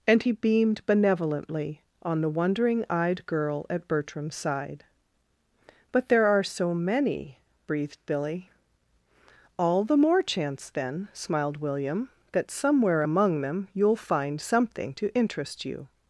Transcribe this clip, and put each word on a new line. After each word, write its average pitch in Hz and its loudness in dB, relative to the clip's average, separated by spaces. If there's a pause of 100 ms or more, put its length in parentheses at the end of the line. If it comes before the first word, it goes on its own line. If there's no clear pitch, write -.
And 226 6
he 247 0
beamed 220 2
benevolently 160 0 (200)
on 165 -2
the 156 0
wondering 196 0
eyed 175 -2
girl 151 -4
at 175 -6
Bertram's 151 -4
side. 143 -6 (1040)
"But 254 0
there 226 6
are 202 4
so 175 -2
many!" 170 -2 (280)
breathed 147 -4
Billy. 156 -4 (1080)
"All 180 2
the 294 4
more 320 6
chance 147 -4
then," 147 -4
smiled 147 -2
William, 147 -4 (220)
"that - 0
somewhere 220 2
among 160 2
them 160 -6
you'll 208 2
find 147 -2
something 226 -2
to - -6
interest 208 -4
you. 139 -10 (220)